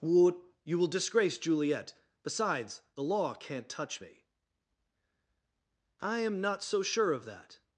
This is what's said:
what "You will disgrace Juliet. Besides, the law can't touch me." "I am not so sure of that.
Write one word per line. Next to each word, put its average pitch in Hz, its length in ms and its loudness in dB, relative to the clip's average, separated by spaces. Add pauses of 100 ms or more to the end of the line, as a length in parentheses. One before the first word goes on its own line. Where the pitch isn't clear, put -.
what 175 360 6 (260)
"You 160 140 -2
will 175 100 4
disgrace 180 500 0
Juliet. 147 560 0 (300)
Besides, 147 580 -4 (140)
the 139 80 -6
law 165 300 0
can't 123 360 -10
touch - 320 -8
me." - 260 -20 (1800)
"I 214 180 -4
am 220 220 -2
not 196 220 -2
so 202 180 0
sure 196 320 2
of 127 120 -4
that. 98 340 -16 (180)